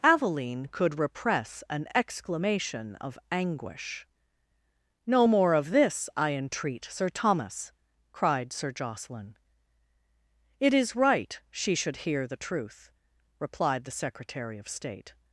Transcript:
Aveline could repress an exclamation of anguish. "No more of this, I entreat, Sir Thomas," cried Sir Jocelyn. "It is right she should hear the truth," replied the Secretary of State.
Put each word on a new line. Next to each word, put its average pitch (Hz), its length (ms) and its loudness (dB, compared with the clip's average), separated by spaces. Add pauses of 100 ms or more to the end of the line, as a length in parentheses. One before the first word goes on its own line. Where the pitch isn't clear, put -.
Aveline 147 640 4
could 160 300 2
repress 151 720 0
an 147 240 -4
exclamation 170 1000 -2
of 131 240 -10 (120)
anguish. - 760 -6 (960)
"No 240 220 6
more 196 280 6
of 151 180 2
this, 269 440 2
I 151 180 2
entreat, 135 560 -4
Sir 185 200 -2
Thomas," 165 640 0 (400)
cried 131 400 0
Sir 143 180 -4
Jocelyn. 113 680 -8 (1200)
"It 269 140 6
is 262 220 2
right 240 440 2 (120)
she - 240 0
should 151 220 -2
hear 139 300 -2
the 127 100 -8
truth," - 540 -8 (480)
replied 135 460 -2
the 127 60 -10
Secretary 123 680 -8
of 101 120 -14
State. - 460 -10 (180)